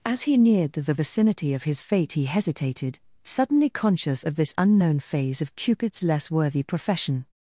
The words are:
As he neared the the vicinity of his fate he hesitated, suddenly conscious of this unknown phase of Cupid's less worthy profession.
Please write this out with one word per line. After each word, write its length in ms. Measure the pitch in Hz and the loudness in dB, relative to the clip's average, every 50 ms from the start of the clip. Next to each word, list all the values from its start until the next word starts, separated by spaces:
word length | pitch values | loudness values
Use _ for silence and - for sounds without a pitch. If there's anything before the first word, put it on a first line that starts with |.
| _ | _
As 200 | 233 247 247 - | -4 -4 -2 0
he 120 | 294 285 | 2 4
neared 380 | 247 233 233 220 190 165 143 - | 4 6 6 4 4 2 0 -2
the 80 | 160 | -4
the 140 | 139 156 | -2 -2
vicinity 600 | 147 139 151 - - 220 214 220 208 - 165 143 | -2 0 0 -2 0 2 2 2 2 0 -2 -2
of 120 | 135 131 - | -2 -2 -2
his 180 | 151 147 - | -4 -4 -4
fate 300 | - - 214 190 160 - | -2 0 0 0 0 0
he 120 | - 156 139 | 0 -2 -2
hesitated, 720 | 131 151 208 - 175 143 - 143 131 127 - 139 131 127 - _ - - - _ | 0 -2 -2 -2 -2 -4 -2 -4 -4 -4 -4 -6 -8 -8 -10 _ -20 -20 -10 _
suddenly 440 | - - - 262 - 294 294 302 277 | -4 0 0 0 2 2 2 2 2
conscious 540 | _ - - 214 190 160 - 151 135 - | _ 0 0 0 0 2 0 -2 -2 -2
of 140 | - 165 147 | -4 -4 -2
this 180 | 160 156 - - | 0 -2 -2 0
unknown 440 | - 185 202 208 202 180 165 151 143 | 0 2 4 4 4 4 2 0 0
phase 420 | - - - 143 135 131 131 - | -2 -4 -4 -2 -2 -2 -2 -4
of 140 | 160 143 _ | -6 -8 _
Cupid's 480 | - - - 226 _ 233 220 - - 180 | -6 -2 -2 -2 _ -2 -4 -4 -2 0
less 260 | 165 156 147 - - | 0 0 0 -2 -2
worthy 320 | 160 160 156 147 143 143 | 0 0 0 2 0 -2
profession. 680 | 139 - 185 160 - - 190 - - - 135 127 127 _ _ _ _ | -2 -2 -4 -4 -2 -2 -2 -2 -2 -2 -4 -4 -4 _ _ _ _